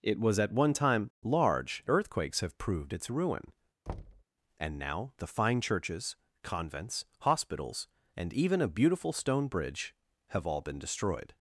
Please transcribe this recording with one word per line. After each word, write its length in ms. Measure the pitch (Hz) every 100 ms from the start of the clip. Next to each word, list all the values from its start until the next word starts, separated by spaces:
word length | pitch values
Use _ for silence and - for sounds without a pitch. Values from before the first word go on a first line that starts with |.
It 180 | - 101
was 200 | 113 104
at 120 | 104
one 220 | 113 147
time 380 | 139 143 117 104 _
large 640 | 110 156 131 67 65 - -
earthquakes 540 | 165 208 - 76 -
have 160 | 90 -
proved 360 | - 87 71
its 160 | 87 -
ruin, 440 | 127 175 104 - _ _ _ - - - - _ _ _ _
and 200 | 78 73
now 360 | 69 78 131 -
the 100 | 85
fine 340 | - 110 123
churches, 560 | - 95 - 82 - - _ _
convents, 640 | - 87 82 73 110 - - _
hospitals, 680 | 139 156 - - 65 - - _ _ -
and 180 | 87
even 260 | 127 180 185
a 80 | 139
beautiful 460 | 82 151 175 165
stone 340 | - - 135 139
bridge, 480 | 90 67 73 - _ _ _ _
have 180 | 95 82
all 140 | 73
been 200 | 73 71
destroyed. 540 | 67 - 101 82 - _ _